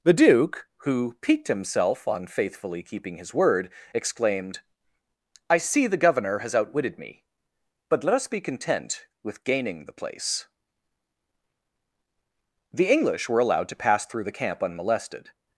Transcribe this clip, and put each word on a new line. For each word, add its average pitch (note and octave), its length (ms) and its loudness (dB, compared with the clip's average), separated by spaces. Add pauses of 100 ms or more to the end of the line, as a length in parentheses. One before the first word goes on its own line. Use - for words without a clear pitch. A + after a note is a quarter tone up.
The F3 100 6
duke, E3+ 540 6 (100)
who B2 440 -2
piqued D4+ 260 2
himself G2 600 0
on F#2 180 -4
faithfully F2+ 560 -4
keeping F#2 360 -10
his F2+ 180 -16
word G2+ 360 2 (220)
exclaimed, G2 680 -2 (880)
"I E3+ 80 4
see C4 300 0
the F#3+ 100 0
governor B2 420 2
has A2+ 160 -6
outwitted A#2 420 0
me: - 280 -18 (640)
but B2 160 2
let G3 100 4
us C4 140 -4
be G#3+ 100 -6
content B2 680 -6 (160)
with - 220 -10
gaining A#2 400 -2
the - 80 -20
place." - 540 -8 (2250)
the F#3 200 0
English G#3+ 360 0
were A#2 120 2
allowed F2+ 280 2
to - 80 -12
pass G#2+ 300 2
through A2+ 180 -8
the G2 160 -8
camp G2+ 220 -6
unmolested. F2+ 720 -4 (260)